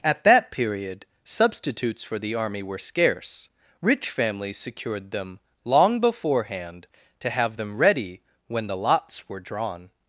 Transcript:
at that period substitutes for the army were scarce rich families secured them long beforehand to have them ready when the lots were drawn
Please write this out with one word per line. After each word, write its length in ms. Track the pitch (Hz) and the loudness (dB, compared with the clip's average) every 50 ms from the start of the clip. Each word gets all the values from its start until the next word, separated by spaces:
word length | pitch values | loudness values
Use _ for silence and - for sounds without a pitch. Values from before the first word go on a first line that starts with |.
| - | 2
at 200 | 156 147 - _ | 0 0 4 _
that 260 | 202 240 254 - - | 8 8 8 6 0
period 540 | - - 120 110 104 98 98 95 95 98 - _ _ _ _ | -4 -2 -2 -2 -2 -4 -6 -8 -8 -12 -16 _ _ _ _
substitutes 800 | - - - 220 233 - - - 147 120 - - 117 110 - - | -4 2 2 2 2 2 -2 -4 -4 -4 -2 -2 -2 -2 -4 -8
for 140 | - 113 | -8 -6
the 160 | 104 104 107 110 | -6 -4 -4 -2
army 300 | 113 113 107 101 101 98 | -2 -2 -4 -4 -6 -6
were 160 | 95 98 92 | -6 -6 -6
scarce 720 | - - _ 170 170 139 90 80 - - - - - - _ _ _ _ _ _ | -6 -4 _ 2 2 2 2 0 -6 -8 -8 -8 -10 -14 _ _ _ _ _ _
rich 280 | - 214 - - - - | 0 0 0 0 -2 -6
families 480 | - - 120 110 101 101 101 101 98 | -2 0 0 0 0 -4 -6 -6 -6
secured 540 | - - 127 117 - - 117 107 101 98 98 | -6 -6 -8 -8 -8 -8 -6 -6 -6 -8 -6
them 280 | 107 104 95 95 92 - _ _ _ _ _ | -8 -6 -6 -8 -12 -16 _ _ _ _ _
long 360 | 120 127 147 175 208 240 240 | 4 6 6 6 6 4 2
beforehand 880 | 226 240 226 - - 156 139 123 110 - 104 92 87 85 87 87 - _ _ _ _ _ _ _ | 0 0 0 0 -2 0 0 0 0 -2 -8 -8 -8 -10 -14 -16 -20 _ _ _ _ _ _ _
to 100 | - 123 | -6 -4
have 300 | 117 127 117 113 110 | 0 0 0 0 -2
them 180 | 107 107 104 104 | -6 -8 -8 0
ready 460 | 110 151 196 196 143 104 90 90 - _ _ _ _ _ | 4 4 4 4 2 -4 -8 -10 -16 _ _ _ _ _
when 200 | _ 117 117 110 | _ -6 -4 -4
the 100 | 101 98 | -4 -4
lots 500 | 92 101 120 151 160 - - - - - | -2 2 2 2 2 2 -4 -8 -8 -6
were 120 | - 101 95 | -8 -12 -12
drawn 500 | 90 - 110 104 113 104 90 87 90 92 _ _ _ | -10 -8 -6 -6 -4 -6 -6 -10 -14 -20 _ _ _